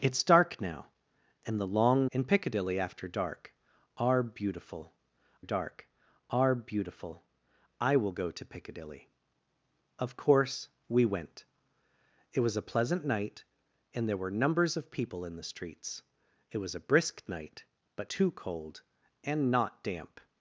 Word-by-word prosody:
It's 130 -2 +3
dark 175 0 +7
now, 85 -9 -6 0.6
and 110 -2 -2
the 100 - -1
long 120 +7 +5
in 130 +1 0
Piccadilly 105 - +1
after 90 -1 -5
dark - - -5 0.4
are 125 +1 +4
beautiful 100 -6 -7 0.5
dark - - -5 0.4
are 130 +1 +4
beautiful. 105 -6 -7 0.6
I 135 +4 +4
will 105 -7 +2
go 90 -1 -3
to - - -11
Piccadilly!' 75 -3 -14 0.9
Of 125 0 -4
course 135 -1 +4 0.2
we 120 +1 +5
went. 100 -9 -3 0.9
It 130 - +3
was 115 -2 +1
a 105 - -1
pleasant 120 +10 0
night, 110 -7 -2 0.5
and 115 -2 -2
there 105 - 0
were 95 0 -4
numbers 160 - +3
of 160 -1 -6
people 100 -9 -5
in 85 -1 -9
the 85 - -12
streets. - - -8 0.5
It - - -3
was - - -5
a - - -11
brisk - - +4
night, 75 -1 -10 0.3
but - - -7
too 190 -1 +2
cold, 80 - -9 0.4
and 145 -2 +1
not 120 -5 +1
damp. - - -7
115 Hz, 145 wpm, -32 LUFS, 95-135 Hz, 0.9 s, dark